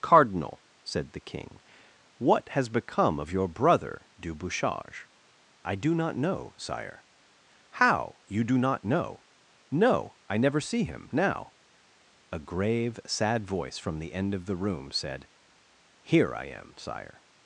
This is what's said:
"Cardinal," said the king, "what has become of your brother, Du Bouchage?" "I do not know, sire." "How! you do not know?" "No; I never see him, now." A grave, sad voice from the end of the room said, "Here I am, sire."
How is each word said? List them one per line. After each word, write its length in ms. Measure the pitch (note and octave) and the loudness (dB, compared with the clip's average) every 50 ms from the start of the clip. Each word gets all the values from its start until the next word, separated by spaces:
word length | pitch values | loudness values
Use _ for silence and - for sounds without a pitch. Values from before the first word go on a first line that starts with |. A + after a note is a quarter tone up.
"Cardinal," 600 | - - E3+ D#3+ C#3+ A2 F#2+ F2 D2 - - - _ _ _ _ _ | 6 10 10 10 10 8 2 -4 -4 -4 -10 -16 _ _ _ _ _
said 280 | - - D#2 C#2+ - | -6 -4 -4 -4 -4
the 80 | - - | -12 -16
king, 420 | _ - - D#2+ G1+ - - - _ - - - - - _ _ _ _ _ | _ -12 -12 -12 -12 -14 -18 -20 _ -20 -20 -20 -20 -20 _ _ _ _ _
"what 320 | _ A#2 D3 G#3 - - - | _ 4 4 4 4 2 -2
has 200 | - C#3+ C3 A2+ | -2 -2 -2 0
become 500 | A2 A#2 - - - - F#3 A#2+ D#2+ C#2+ | -2 -2 -2 0 0 2 4 4 2 0
of 120 | D2+ D2+ | -4 -2
your 160 | F2+ F#2+ F#2 | 0 0 0
brother, 600 | F2+ D#2+ F#2+ B2 E3 E3+ G2+ - G1+ G1+ G1+ - _ _ - | 0 0 2 4 4 4 4 2 -6 -10 -12 -16 _ _ -10
Du 140 | - E2+ D#2+ | -8 -8 -8
Bouchage?" 760 | D2+ F2 F2 - - C#3+ A#2+ - - - - - - - _ _ _ _ _ _ _ _ _ _ _ _ | -6 -6 -6 -4 -2 -2 -2 -4 -6 -10 -12 -16 -16 -18 _ _ _ _ _ _ _ _ _ _ _ _
"I 120 | F2 G2 | -6 -4
do 180 | G2+ G2 D#3 E3+ | 0 0 0 2
not 240 | E3 E3 D#3+ - | 2 0 -2 -2
know, 380 | - C3+ F#3 F3 - B2 - - | -2 -2 -2 -2 -4 -6 -12 -14
sire." 480 | - - - - A#2 G#2+ G2 E2+ - - _ _ _ _ _ _ _ _ _ _ _ _ _ - | -12 -8 -6 -6 -6 -8 -12 -14 -18 -20 _ _ _ _ _ _ _ _ _ _ _ _ _ 2
"How! 440 | - B3 B3 E3 D#2+ A#1 - - _ _ | 4 4 4 4 2 -2 -6 -12 _ _
you 180 | - G2 G#2+ A#2 | -4 -2 -2 2
do 140 | A2 C3 | 2 2
not 260 | B2+ B2 C3+ C3+ - - | 4 4 2 0 0 0
know?" 420 | G2 C3+ E3+ - G2 G2 - _ _ _ _ _ _ _ _ _ _ | 0 0 0 0 -4 -8 -16 _ _ _ _ _ _ _ _ _ _
"No; 460 | C3 D#3 G#3+ B3+ - D2+ - - - _ _ | 2 4 4 4 4 2 0 -6 -14 _ _
I 100 | - F#2+ | -2 0
never 220 | G#2+ B2 C#3+ C#3+ D3+ | 2 2 4 2 0
see 260 | - - - A#3+ G3 | -2 -2 -2 -2 -2
him, 220 | E2+ C2+ G#1+ G1+ - | -2 -4 -10 -10 -4
now." 420 | - C#3 F#3+ F#3+ - - - - _ _ _ _ _ _ _ _ _ _ _ _ _ _ _ _ | -2 0 0 0 -2 -4 -8 -14 _ _ _ _ _ _ _ _ _ _ _ _ _ _ _ _
A 80 | - E2 | -10 -8
grave, 600 | C#2+ - F2 F2+ G2 G#2+ A#2 A#2 A#2 B2 A#2 G#2+ - | -8 -6 -2 -2 0 0 0 0 0 -2 -4 -8 -8
sad 400 | - - - A2 G#2+ A#2 A#2 G#2 | -8 -2 0 2 2 2 0 -2
voice 320 | F#2+ F#2+ F2 D2 C2 - | -2 -4 -4 -4 -6 -8
from 220 | - - G2 D#2+ D#2 | -8 -6 -6 -4 -4
the 120 | D#2+ - | -6 -6
end 220 | - F#2 G2 G2 G2+ | -4 -4 -2 -2 -2
of 140 | F#2+ F2 | -4 -4
the 80 | G2 G2 | -6 -4
room 360 | F2 F#2+ G#2 F#2 C#2 C2+ C#2 | -2 -2 -4 -4 -4 -8 -6
said, 360 | - - - C#2+ C2 C2+ - _ _ _ _ _ _ _ _ _ _ _ _ _ _ _ | -6 -6 -6 -6 -8 -10 -12 _ _ _ _ _ _ _ _ _ _ _ _ _ _ _
"Here 320 | _ - D#3+ E3+ A#2+ C#2+ A#1 | _ 2 4 4 4 4 0
I 120 | A1+ C2+ | -8 -10
am, 280 | C#2 B1+ G1+ - - - | -10 -14 -16 -16 -18 -20
sire." 440 | - - - A1+ A1+ G1+ G1+ - - _ _ _ _ _ | -14 -12 -10 -10 -10 -12 -14 -18 -20 _ _ _ _ _